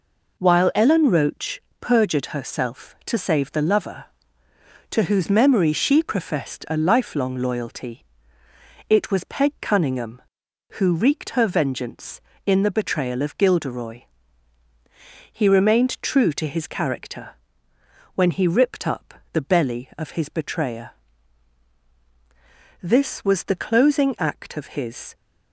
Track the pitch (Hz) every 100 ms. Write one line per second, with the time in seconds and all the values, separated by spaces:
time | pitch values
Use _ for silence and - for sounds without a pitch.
0 | _ _ _ _ 180 175 180 202 240 320
1 | 294 175 147 - - - _ _ - 240
2 | 208 156 - 147 - - 123 - - _
3 | - 226 - 156 135 151 151 208 117 131
4 | - _ _ _ _ _ _ - _ -
5 | 170 202 170 202 277 247 160 151 - 285
6 | - 190 - 143 - - - 156 160 247
7 | - 147 131 127 127 123 117 - 123 117
8 | _ _ _ _ _ _ - - - 214
9 | - 190 - - 285 _ - 202 147 127
10 | 113 123 _ _ _ _ _ - 185 165
11 | 240 294 - - 220 175 139 127 120 110
12 | - - _ _ - 196 202 208 202 165
13 | 127 123 147 - 190 175 143 123 117 117
14 | _ _ _ _ _ _ _ _ _ _
15 | - - - - 202 190 202 226 254 -
16 | - 277 208 - 151 160 - - 151 123
17 | - - 117 _ _ _ _ _ _ _
18 | _ - 180 165 180 185 254 - 165 123
19 | _ - _ 165 135 175 139 120 131 -
20 | 156 - 151 - - - 135 113 117 _
21 | _ _ _ _ _ _ _ _ _ _
22 | _ _ _ _ _ _ _ _ 170 247
23 | 277 - 196 196 - 185 - 226 285 294
24 | 269 - 156 - - - - - 120 -
25 | - - _ _ _